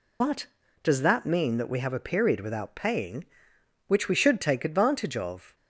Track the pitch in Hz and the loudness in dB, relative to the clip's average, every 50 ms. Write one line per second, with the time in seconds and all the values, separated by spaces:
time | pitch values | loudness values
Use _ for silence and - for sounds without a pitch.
0 | _ _ _ _ - 196 196 - - _ _ _ _ _ _ _ - 160 143 131 | _ _ _ _ 0 0 0 -4 -6 _ _ _ _ _ _ _ 0 2 2 4
1 | 131 170 220 254 - 156 165 180 147 123 113 117 117 - 123 127 127 131 127 123 | 4 2 2 2 0 0 0 0 2 0 0 -2 -2 -2 -2 -4 -2 -2 -4 -6
2 | - - - 190 240 202 120 92 98 110 110 110 101 - _ - - 208 240 156 | -4 -2 -2 0 2 2 0 0 -2 -6 -6 -6 -6 -8 _ -6 -4 -2 -2 -2
3 | 101 87 95 135 180 _ _ _ _ _ _ _ _ _ _ _ _ _ 190 208 | -4 -6 -8 -10 -12 _ _ _ _ _ _ _ _ _ _ _ _ _ 0 0
4 | - - 185 - - 285 269 - - 151 135 123 - 160 156 185 214 262 302 - | 2 0 0 4 4 4 4 4 0 0 0 0 -2 -2 2 2 2 2 2 -2
5 | - 156 - 117 92 87 92 92 - - _ _ _ | -4 -6 -4 -4 -4 -6 -8 -10 -14 -20 _ _ _